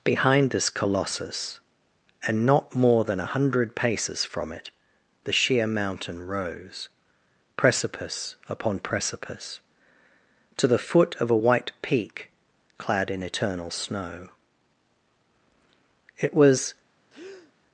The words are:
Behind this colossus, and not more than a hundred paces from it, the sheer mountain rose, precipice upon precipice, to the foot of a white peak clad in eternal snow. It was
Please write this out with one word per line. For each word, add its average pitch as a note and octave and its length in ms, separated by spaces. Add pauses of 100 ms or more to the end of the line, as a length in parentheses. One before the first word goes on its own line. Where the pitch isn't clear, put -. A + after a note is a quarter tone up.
Behind C3 460
this G2+ 220
colossus, - 880 (640)
and A2 180
not C#3 300
more A#2+ 300
than G2+ 160
a F2 60
hundred B2+ 500
paces - 500
from D#2+ 260
it, - 200 (540)
the - 60
sheer A2+ 360
mountain F#2+ 580
rose, F#2 640 (680)
precipice - 800 (140)
upon G2+ 300
precipice, - 800 (1000)
to - 80
the A#2+ 140
foot - 400
of A#2+ 100
a A#2 80
white A#2+ 460
peak - 480 (480)
clad F#2+ 340
in F#2+ 120
eternal F2+ 480
snow. F2+ 580 (1900)
It - 160
was C#3 420 (1000)